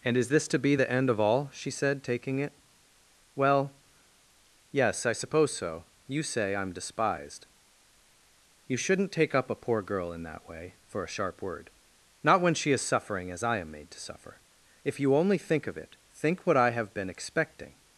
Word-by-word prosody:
"And 120 0 +2
is 125 -1 +2
this 155 +1 +4
to 160 - +2
be 140 +1 +4
the 135 -2 +3
end 130 +1 +2
of 115 -3 +2
all?" 125 +7 +3
she 140 - -8
said, 140 0 -1
taking 135 +2 -3
it. 145 +1 -4 0.8
"Well, 140 0 +3 1.0
yes; - - +2
I - - +4
suppose 155 -2 +2
so. 80 0 -6 0.2
You 150 +4 -3
say 100 -8 -1
I'm 95 -2 -4
despised." 75 -5 -4 1.2
"You 130 - -2
shouldn't 190 +7 +2
take 155 -4 +2
up 130 - +2
a - - -6
poor 115 -3 0
girl 95 -3 -4
in 85 0 -11
that 80 -2 -14
way 85 +3 -14
for - - -6
a - - -9
sharp - - -5
word, - - -9 0.5
not 190 - +7
when 175 -2 +5
she 150 -1 +1
is 135 - +3
suffering 95 -4 -1
as 90 +5 -9
I 115 0 +2
am 85 -6 -8
made 75 -1 -17
to - - -15
suffer. - - -14 0.5
If - - -3
you 140 -1 +4
only 185 +6 +4
think 160 -3 -1
of - - -7
it, - - -14 0.2
think 175 +5 -2
what 170 - +6
I 120 -2 +7
have 115 -4 -4
been 100 -2 -5
expecting!" 90 - -4
130 Hz, 195 wpm, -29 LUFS, 100-145 Hz, 1.2 s, not